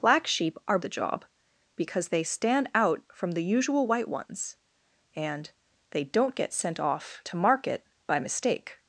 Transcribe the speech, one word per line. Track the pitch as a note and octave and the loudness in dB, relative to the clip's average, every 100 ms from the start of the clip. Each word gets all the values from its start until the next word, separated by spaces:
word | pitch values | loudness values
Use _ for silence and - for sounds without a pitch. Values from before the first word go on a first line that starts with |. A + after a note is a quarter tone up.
Black | A3+ D4+ | 6 4
sheep | D#4+ - E3 - - | 2 -2 -2 -2 0
are | G3 | 0
the | F3+ | 0
job | - G#2 - - _ _ _ _ - | -4 -4 -4 -8 _ _ _ _ -6
because | E3 F#3 F3 | -2 -2 0
they | E3 | -2
stand | D#3+ - A3+ C4+ C4 | -2 -2 2 2 2
out | A3 G#3 D#3+ _ | 2 4 2 _
from | - F3 | -6 -2
the | E3+ | -2
usual | E3+ A#3 B3+ C#4+ A#3+ | 2 2 2 0 2
white | A#3 A3 | 0 -2
ones, | C3+ - - - - _ _ _ _ _ | -6 -8 -12 -12 -12 _ _ _ _ _
and | - D#3 D3 D3+ _ _ _ _ | -8 -6 -6 -10 _ _ _ _
they | - | -6
don't | C#3+ A3 C4 | 0 2 2
get | - - | 0 -4
sent | - F3 E3 | -2 -4 -2
off | D3+ D3+ - - | 0 0 -6 -16
to | - F3 | -8 2
market | G3 C4+ - B2+ _ _ - | 4 4 0 -6 _ _ -2
by | D3 | 0
mistake. | C#3 - B3 - - - | 0 -2 0 -2 -6 -20